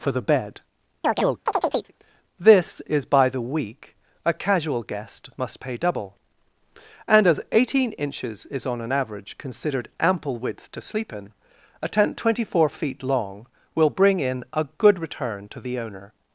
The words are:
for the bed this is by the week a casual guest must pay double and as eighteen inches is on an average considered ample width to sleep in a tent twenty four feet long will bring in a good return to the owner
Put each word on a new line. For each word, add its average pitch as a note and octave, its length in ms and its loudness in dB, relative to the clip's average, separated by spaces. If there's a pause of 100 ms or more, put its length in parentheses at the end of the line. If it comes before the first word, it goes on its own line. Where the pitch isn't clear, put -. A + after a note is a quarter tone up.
for C#3 100 -2
the A#2+ 100 -2
bed A2+ 400 0 (1800)
this F#3 480 6
is D3 180 0
by C3+ 220 4
the B2+ 140 -2
week B2 520 -6 (320)
a E3 60 2
casual D#3 500 0
guest A2 560 -10
must B2+ 220 -6
pay B2+ 160 -8
double A#2 400 -4 (880)
and G#3+ 220 6
as D#3 140 4 (100)
eighteen B3 420 2
inches C3+ 560 -6
is C#3 160 -6
on B2 140 -2
an A#2 140 -4
average A2 440 -4
considered C3 520 -6 (100)
ample D#3+ 380 0
width A2 340 -6
to - 80 -10
sleep - 320 -8
in G2+ 180 -10 (520)
a - 80 -4
tent G3+ 260 2
twenty A3+ 320 0
four D#3+ 220 2
feet - 340 -6
long A2 420 -2 (300)
will D#3 140 4
bring F#3+ 320 4
in B2+ 320 -2
a D3+ 120 0 (120)
good G#3 200 6
return G#2+ 520 -6
to - 100 -12
the B2 180 -4
owner G2+ 360 -10 (200)